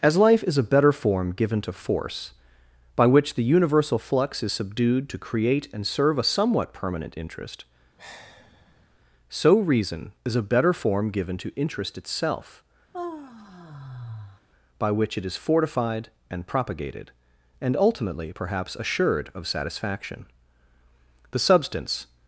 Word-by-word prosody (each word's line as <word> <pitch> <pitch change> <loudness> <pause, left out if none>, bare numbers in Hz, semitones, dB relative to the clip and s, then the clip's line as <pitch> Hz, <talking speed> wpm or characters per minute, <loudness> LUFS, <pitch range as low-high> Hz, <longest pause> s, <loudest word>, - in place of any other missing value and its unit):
As 150 +3 +6
life 220 +2 +7
is 175 -6 -1
a 135 - +4
better 140 +6 +6
form 100 -10 -1
given 110 +3 -1
to - - -7
force, - - -5 0.6
by 120 - +6
which 145 +4 +5
the 120 - 0
universal 150 -2 +4
flux 135 +3 -1
is 105 -4 -2
subdued 120 +6 0
to - - -9
create 125 +5 -1
and 105 -1 -7
serve 145 +8 +2
a 125 - +1
somewhat 220 - +2
permanent 85 -5 -7
interest, 80 0 -11 1.6
so 155 - +6
reason 110 - 0
is 125 -1 -2
a 125 - +2
better 120 - +3
form 105 - -1
given 95 -2 -4
to 90 - -10
interest 150 +3 -4
itself, - - -4 2.2
by 105 - 0
which 110 +1 -1
it 100 - -7
is 95 - -5
fortified 125 -9 0 0.2
and 90 0 -9
propagated, - - -5 0.5
and 125 - -1
ultimately, 100 - 0
perhaps, 90 +2 -6
assured - - -1
of - - -10
satisfaction. - - -5 1.0
The - - -2
substance - - +2
120 Hz, 130 wpm, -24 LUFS, 100-145 Hz, 2.2 s, life